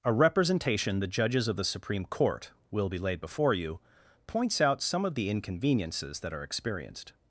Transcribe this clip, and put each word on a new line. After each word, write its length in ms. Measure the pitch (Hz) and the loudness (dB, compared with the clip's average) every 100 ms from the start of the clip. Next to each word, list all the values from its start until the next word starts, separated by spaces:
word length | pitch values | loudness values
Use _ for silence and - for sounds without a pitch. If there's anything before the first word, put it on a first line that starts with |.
A 80 | 123 | 2
representation 880 | 113 160 190 175 185 139 107 113 98 | 4 6 6 4 2 2 0 0 0
the 60 | |
judges 420 | 95 107 113 127 113 | 0 0 2 2 0
of 100 | 98 | 0
the 60 | |
Supreme 420 | 95 - - 101 | -2 -4 -4 -4
Court, 440 | 90 - 123 - - _ _ | -4 0 0 0 -12 _ _
will 180 | 104 98 | -2 -2
be 80 | 92 | -2
laid 240 | 95 87 | -2 -4
before 320 | 87 - 147 | -6 0 2
you, 260 | 98 80 85 _ - - _ | 2 -2 -8 _ -20 -20 _
points 340 | - 226 240 - | -6 -2 0 2
out 220 | 143 135 | 2 2
some 240 | - 180 | 0 0
of 80 | 196 | 0
the 160 | 139 98 | -2 0
inconveniences 920 | 107 104 90 135 127 82 - 71 73 | -2 -2 0 2 2 0 -6 -8 -8
that 120 | 85 | -6
are 80 | 78 | -6
experienced. 720 | 73 - 120 95 58 - - _ _ | -6 -6 -4 -6 -8 -14 -16 _ _